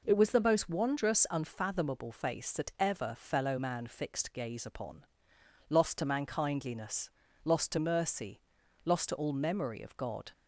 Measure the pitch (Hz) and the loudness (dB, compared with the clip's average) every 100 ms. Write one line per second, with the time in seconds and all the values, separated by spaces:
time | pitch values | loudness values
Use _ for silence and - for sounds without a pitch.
0 | - 208 214 240 220 214 - 170 240 285 | 4 6 6 6 6 2 2 0 0 2
1 | 214 220 - 165 156 - 190 185 151 131 | 2 2 2 0 -2 -2 -2 0 0 -2
2 | 120 - 135 120 - - 143 - 196 196 | -8 -4 -4 -4 -6 -6 -6 0 0 0
3 | 113 117 - 143 135 131 131 120 117 - | -4 -6 -2 0 0 -2 -2 -4 -8 -8
4 | - - - - 117 117 113 - 92 98 | -6 -6 -8 -6 -6 -6 -10 -10 -12 -12
5 | - _ _ _ - _ _ 160 160 - | -20 _ _ _ -20 _ _ 4 4 0
6 | 139 139 143 - 147 143 127 113 107 - | 0 0 -2 -2 0 -2 -4 -6 -6 -8
7 | - _ _ _ 156 165 - 160 160 170 | -10 _ _ _ 2 2 2 0 2 2
8 | 165 - 107 - _ _ _ _ - 175 | 0 -4 -10 -12 _ _ _ _ 0 2
9 | - - 151 139 156 196 131 107 - - | 2 -2 0 0 0 0 -2 -6 -12 -6
10 | 123 104 - _ | -6 -6 -10 _